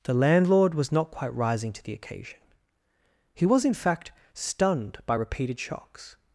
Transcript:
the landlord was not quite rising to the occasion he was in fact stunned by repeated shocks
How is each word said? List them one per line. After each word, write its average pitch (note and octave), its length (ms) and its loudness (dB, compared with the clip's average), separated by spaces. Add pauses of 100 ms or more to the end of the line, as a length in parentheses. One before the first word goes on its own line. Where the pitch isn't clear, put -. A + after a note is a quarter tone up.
the C3 100 -2
landlord F3+ 600 4
was D3 180 -2
not D#3+ 200 0
quite B2 220 -8
rising A2+ 400 -2
to - 100 -16
the G#2+ 100 -10
occasion G#2 460 -14 (920)
he - 120 0
was B3+ 200 4
in C4 80 2
fact - 380 -2 (220)
stunned E3 720 -2
by A#2 100 0
repeated A#2+ 460 -4
shocks - 580 -14 (180)